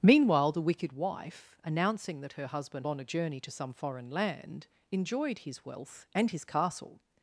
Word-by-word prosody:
Meanwhile 185 - +10
the 170 - -1
wicked 170 -2 0
wife, 170 +2 -6
announcing 180 0 0
that 140 0 -10
her 140 -1 -7
husband 145 +1 -6
on 150 -2 -2
a 135 - -9
journey 160 +1 -2
to 145 - -9
some 130 0 -7
foreign 125 -2 -7
land, 185 -1 -3 0.2
enjoyed 235 - -1
his 140 -5 -11
wealth - - -12
and 215 +5 +4
his 165 -8 -6
castle. 165 +4 -1
160 Hz, 175 wpm, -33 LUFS, 140-185 Hz, 0.2 s, Meanwhile